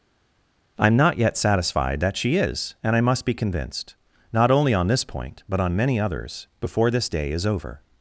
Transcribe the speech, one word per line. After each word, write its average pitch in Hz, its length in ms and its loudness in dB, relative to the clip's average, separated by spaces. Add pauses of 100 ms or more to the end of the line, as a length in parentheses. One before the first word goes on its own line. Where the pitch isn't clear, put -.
(800)
I'm 107 160 6
not 151 220 4
yet 110 220 0
satisfied 76 600 0
that 95 160 -2
she 135 200 -2
is, - 460 -4
and 110 120 0
I 117 60 4
must 123 240 0
be 123 80 0
convinced 87 640 -6 (380)
not 117 180 4
only 139 220 4
on 90 160 2
this 127 160 0
point - 440 -12
but 92 100 -2
on 90 160 0
many 120 240 0
others, 76 480 -6 (140)
before 113 300 0
this 120 180 -2
day 76 220 -2
is 85 160 -2
over. 78 340 -4 (200)